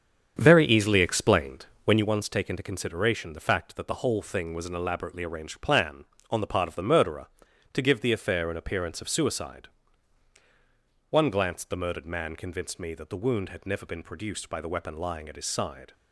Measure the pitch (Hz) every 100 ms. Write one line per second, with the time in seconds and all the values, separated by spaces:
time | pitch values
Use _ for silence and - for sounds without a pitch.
0 | _ _ _ - 127 170 139 110 104 101
1 | 87 - - 92 69 65 - _ - 107
2 | 104 107 - 107 - 90 - 95 92 85
3 | 113 107 87 78 - 95 - - - -
4 | 131 107 - 101 82 82 87 87 87 85
5 | 85 87 85 80 78 - - 139 80 69
6 | - _ _ 113 98 104 85 82 98 160
7 | 92 71 65 _ _ _ _ - 131 123
8 | 123 110 - 90 85 82 - 98 85 -
9 | - - 135 - 73 65 - _ _ _
10 | _ _ _ _ _ _ _ _ _ _
11 | _ 151 151 98 92 82 - 90 90 85
12 | 76 85 80 80 92 87 82 - 87 80
13 | 80 92 120 113 90 85 92 98 - 85
14 | - 85 107 90 - 82 80 87 - 78
15 | 87 82 76 - - - 90 65 64 _
16 | _